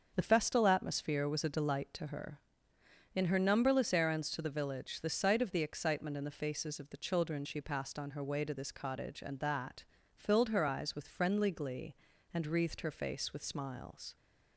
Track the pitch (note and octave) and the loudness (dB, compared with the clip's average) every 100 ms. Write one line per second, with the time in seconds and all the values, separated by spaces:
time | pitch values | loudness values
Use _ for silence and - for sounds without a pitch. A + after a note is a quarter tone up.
0 | _ - - A3+ - A#3+ G#3+ F#3 - - | _ -2 6 6 6 4 6 4 2 -4
1 | - C#3+ D3 D3+ D#3 D3 D3 C#3 - - | 0 0 0 0 0 0 0 0 -2 -8
2 | D3 - - D3+ _ _ _ _ - - | -8 -6 -8 -12 _ _ _ _ -20 -20
3 | _ F#3 F3+ F#3 F#3+ G#3+ B3+ C4+ B3 E3+ | _ 0 2 4 6 6 6 4 4 4
4 | D#3+ D#3+ D#3 - D#3 D3 C#3+ C3 - - | 4 2 -2 -4 -2 -2 -2 -4 -8 -6
5 | D#3+ - G3 A3 A3+ F3 D3+ - E3 D#3 | -4 0 2 4 2 0 0 0 0 0
6 | D3+ C#3+ C#3+ - D3+ D3 D#3 - C3+ - | -2 -4 -4 -4 -4 -2 -6 -6 -10 -10
7 | - F3+ E3 D3 C#3+ D3+ - C#3+ C3+ - | 0 0 2 -2 -4 -6 -4 -4 -4 -6
8 | C#3+ C#3+ C#3 D3 D3 C#3 C#3+ - C3+ C3 | -6 -4 -2 0 0 -4 -6 -6 -6 -4
9 | B2 C3+ - C3+ D3 C#3+ B2+ - - _ | -6 -6 -8 -2 -2 -2 -4 -12 -20 _
10 | _ _ - G#3+ A#3 A3 D3 C3+ D3+ - | _ _ 2 4 4 2 2 0 -4 -8
11 | - - F3+ G#3 G#3 D#3+ C#3+ B2+ - - | -12 -2 0 2 0 0 -4 -4 -8 -14
12 | _ _ _ E3+ D3+ E3+ E3+ - D#3 - | _ _ _ -4 0 0 0 -2 -6 -4
13 | C#3 C#3 - C#3+ - D3+ C#3 B2 - - | -4 -4 -6 -6 -6 -6 -6 -8 -12 -12
14 | - - _ _ _ | -16 -16 _ _ _